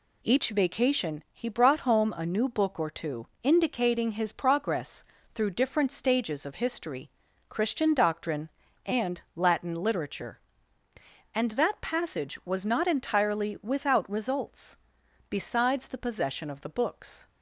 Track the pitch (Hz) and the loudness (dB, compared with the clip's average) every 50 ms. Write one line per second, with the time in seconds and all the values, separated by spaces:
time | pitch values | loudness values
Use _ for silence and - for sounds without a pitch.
0 | _ _ _ _ _ 143 - - - - 208 202 190 175 - - 240 269 285 - | _ _ _ _ _ 2 2 2 2 0 2 2 0 0 2 2 2 2 2 0
1 | - 160 151 151 - _ _ - - 226 208 - 240 262 302 311 - 254 226 214 | -2 -4 -6 -6 -10 _ _ -8 -8 -6 2 4 4 4 4 4 2 2 4 4
2 | 214 220 - - 165 170 175 202 247 262 - - 202 190 - - 160 151 _ - | 4 0 -2 -2 -4 -2 0 0 0 0 2 0 0 0 0 -4 -6 -4 _ -6
3 | - 151 135 117 117 _ _ _ - 262 320 349 330 - - - 247 240 240 226 | -6 -6 -6 -6 -8 _ _ _ 2 4 6 6 4 2 0 0 0 2 2 2
4 | 233 233 208 214 220 208 - - - 254 285 294 - 180 151 127 123 - - - | 0 -2 -2 -2 -4 -4 -4 0 2 2 2 2 2 -2 -2 -2 -4 -8 -14 -18
5 | - _ _ _ _ _ _ - 214 202 175 - 254 - - 311 285 254 - - | -20 _ _ _ _ _ _ -2 -2 0 2 0 0 0 2 0 0 0 -2 -2
6 | - 269 254 254 233 - 151 143 - 185 - - 240 254 - - - 165 135 127 | 0 2 2 2 0 -2 -6 -6 -6 -10 -4 -2 -4 -4 -4 -6 -8 -8 -8 -8
7 | 147 - _ _ _ _ _ _ _ _ - - 214 - - - 311 320 302 285 | -10 -14 _ _ _ _ _ _ _ _ -2 -2 0 0 0 2 2 4 6 6
8 | 202 170 160 - - 175 156 147 156 160 _ _ _ _ _ _ _ - 240 254 | 4 4 2 -2 -4 -4 -4 -4 -4 -8 _ _ _ _ _ _ _ -2 -2 0
9 | 208 175 175 - - _ _ 165 180 180 170 - - 175 170 165 180 220 220 185 | 0 -2 -4 -6 -10 _ _ 2 2 2 2 2 0 -4 -4 -2 0 0 0 0
10 | 151 139 - - 127 113 - _ _ _ _ _ _ _ _ _ _ _ _ - | -4 -6 -8 -10 -10 -10 -12 _ _ _ _ _ _ _ _ _ _ _ _ -20
11 | - - - - _ _ _ 214 240 226 220 240 302 392 - _ - - - 330 | -20 -20 -20 -20 _ _ _ -2 -2 0 2 2 2 2 0 _ -6 -4 -2 -2
12 | 349 - - 175 143 139 - - _ 180 185 190 190 214 226 269 349 359 320 262 | -2 -2 -2 -4 -4 -4 -8 -12 _ -4 -2 -2 0 0 0 2 2 2 0 0
13 | - - - 202 208 208 208 214 208 214 202 - - 208 269 277 - 285 269 214 | 0 2 2 2 2 2 0 -2 -2 -4 -4 -8 -4 -2 -2 0 2 2 2 2
14 | - - 202 214 208 254 262 285 - - _ - - - - _ _ _ _ _ | 2 0 -4 -4 -2 -2 -2 -2 -4 -6 _ -20 -20 -20 -20 _ _ _ _ _
15 | _ _ _ _ _ _ 208 196 - - - 233 240 254 277 262 - - - 233 | _ _ _ _ _ _ -4 -4 -4 -2 0 0 2 2 0 -2 -4 -8 -10 -6
16 | - 240 220 208 156 135 - - 160 147 139 139 - 156 - - 240 - - _ | -6 -6 -2 -2 -2 -2 -2 -4 -6 -8 -8 -8 -10 -6 -2 -2 -2 -2 -2 _
17 | - - - - - _ _ _ | -16 -16 -16 -16 -18 _ _ _